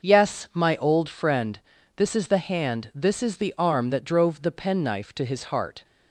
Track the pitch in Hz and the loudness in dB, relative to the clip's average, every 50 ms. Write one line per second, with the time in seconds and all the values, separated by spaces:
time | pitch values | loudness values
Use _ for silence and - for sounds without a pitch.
0 | - 180 202 208 208 196 - - - - _ 170 170 165 156 - - 151 156 165 | 6 8 6 6 6 4 -2 -12 -16 -8 _ 0 0 0 0 2 2 2 2 2
1 | 165 151 - - - 156 143 127 113 110 107 - _ _ _ _ _ _ _ - | 0 -2 -6 -4 0 0 0 0 0 -4 -6 -10 _ _ _ _ _ _ _ -2
2 | 202 - - 226 185 - 202 185 - - 185 170 156 127 117 113 113 - _ 143 | -2 0 0 -4 0 0 0 -2 0 -2 -4 -2 -2 -2 -2 -4 -6 -10 _ -2
3 | 143 190 202 - 247 233 185 - 208 185 - - 175 170 156 127 120 123 135 131 | -2 0 0 0 -4 -4 -4 -4 -6 -6 -2 -2 0 2 2 2 0 0 -2 -4
4 | 131 - 170 170 170 170 156 143 143 170 - - - 196 190 190 156 123 104 98 | -2 0 2 2 2 2 0 -2 -6 -6 -6 -4 -4 -2 -2 0 0 -2 -4 -4
5 | 104 - - - 139 117 131 123 - - 151 127 95 - - - _ _ _ _ | -8 -10 -6 -6 -4 -4 -4 -8 -6 -4 -4 -4 -4 -4 -10 -18 _ _ _ _
6 | _ _ | _ _